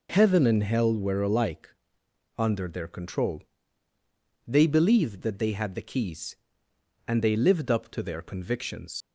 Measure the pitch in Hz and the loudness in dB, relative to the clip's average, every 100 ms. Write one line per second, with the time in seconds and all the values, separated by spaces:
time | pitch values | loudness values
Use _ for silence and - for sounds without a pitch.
0 | - 180 214 180 123 110 104 117 117 110 | 0 4 6 6 4 4 2 2 2 0
1 | 98 98 101 110 104 80 - _ _ _ | 0 0 0 0 0 -4 -18 _ _ _
2 | _ _ _ - 113 98 90 85 82 - | _ _ _ -2 -2 0 -4 -6 -8 -10
3 | 90 - 113 76 _ _ _ _ _ _ | -8 -2 -2 -4 _ _ _ _ _ _
4 | _ _ _ _ - 135 156 156 175 233 | _ _ _ _ 0 2 4 4 4 4
5 | 131 101 110 101 110 104 104 92 - 135 | 2 -2 -6 -2 -4 -2 -6 -6 -4 -4
6 | 101 82 - - _ _ _ _ _ _ | -4 -6 -14 -16 _ _ _ _ _ _
7 | - 117 110 107 139 180 127 117 - - | -4 0 2 2 2 2 0 -2 -2 -8
8 | 90 82 - 95 90 123 - 87 85 - | -6 -8 -8 -10 -6 -6 -6 -10 -12 -14
9 | _ | _